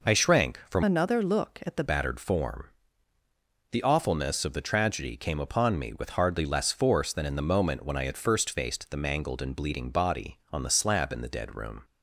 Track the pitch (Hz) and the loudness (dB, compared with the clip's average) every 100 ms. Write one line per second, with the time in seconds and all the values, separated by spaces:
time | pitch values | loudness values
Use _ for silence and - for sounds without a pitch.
0 | - 107 - 160 69 - - 92 208 170 | 4 4 6 6 4 -2 -4 2 4 2
1 | 180 240 190 214 - - - - 143 143 | 2 2 2 0 -2 -8 -6 -4 0 0
2 | 65 62 - 90 65 - - _ _ _ | 0 -4 0 0 0 -6 -14 _ _ _
3 | _ _ _ _ _ _ _ 120 127 156 | _ _ _ _ _ _ _ 0 2 2
4 | 110 80 69 - 90 71 - 107 107 - | 4 2 0 -2 -2 -4 -2 0 0 -2
5 | 67 60 - 76 71 117 120 87 58 55 | -8 -6 -4 -2 -2 2 2 0 -4 -6
6 | - - 90 85 73 71 - - 131 90 | -6 2 2 2 0 0 -2 0 2 4
7 | 71 - 73 69 76 95 87 67 71 69 | 2 -2 -2 -2 2 2 2 -2 -4 -4
8 | 67 - - 110 - - 62 - - 73 | -4 -2 0 2 0 -2 -4 -6 -8 -4
9 | 71 73 71 64 65 67 73 65 62 80 | -2 -2 -4 -4 -4 -4 -2 -4 -2 0
10 | 90 71 - - _ 73 64 - 107 101 | 0 -2 -6 -16 _ -6 0 0 2 2
11 | 71 60 60 - 52 50 55 55 - _ | 0 -4 -6 -6 -8 -8 -10 -12 -18 _